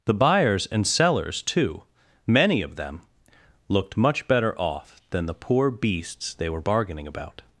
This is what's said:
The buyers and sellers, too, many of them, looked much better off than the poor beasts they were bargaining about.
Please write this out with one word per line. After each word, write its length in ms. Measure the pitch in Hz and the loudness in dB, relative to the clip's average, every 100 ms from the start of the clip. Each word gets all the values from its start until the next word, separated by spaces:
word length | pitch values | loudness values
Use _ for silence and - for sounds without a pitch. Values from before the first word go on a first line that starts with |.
The 80 | - | 0
buyers 520 | 104 139 196 135 98 | 4 4 4 2 2
and 220 | - 110 98 | 0 -2 0
sellers, 540 | - 170 127 80 - | 2 2 2 -4 -6
too, 420 | - 185 113 80 _ _ _ _ | -2 0 0 -4 _ _ _ _
many 360 | - 120 196 147 | 2 4 4 2
of 140 | 76 | -2
them, 260 | 73 71 78 _ _ _ _ _ _ _ | -8 -10 -12 _ _ _ _ _ _ _
looked 280 | 98 95 | 0 0
much 320 | - 131 147 - | 0 0 0 0
better 300 | 127 113 - | 2 2 -2
off 400 | 87 73 - - _ | -4 -4 -10 -20 _
than 160 | 90 82 | -4 -4
the 60 | |
poor 360 | 85 - 127 139 | -6 0 2 2
beasts 640 | 117 110 87 - - - | 0 -2 -2 -6 -12 -12
they 160 | - 82 | -6 -4
were 120 | 80 | -2
bargaining 460 | 82 110 101 76 73 | 0 0 -2 -8 -10
about. 360 | - - - _ _ | -10 -12 -16 _ _